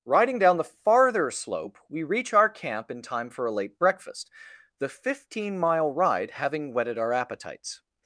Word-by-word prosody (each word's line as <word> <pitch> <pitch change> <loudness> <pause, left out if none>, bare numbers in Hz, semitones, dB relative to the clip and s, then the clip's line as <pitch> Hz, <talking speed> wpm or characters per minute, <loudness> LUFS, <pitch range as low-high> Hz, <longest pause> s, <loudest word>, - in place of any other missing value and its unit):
Riding 245 +1 +4
down 180 -2 +7
the 160 - 0
farther 250 +9 +4
slope, - - -7
we 160 - -7
reach 230 +10 -2
our 210 +1 +8
camp 110 - -8
in 120 - -11
time 120 0 -6
for 120 - -6
a 115 - -2
late 100 -2 -5
breakfast, 430 - 0 0.5
the - - -3
fifteen 225 -7 -6
mile 165 -3 +2
ride 180 +6 +1
having 145 -1 -4
whetted 120 -1 -2
our 115 +1 -1
appetites. 125 0 -6
165 Hz, 170 wpm, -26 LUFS, -, 0.5 s, our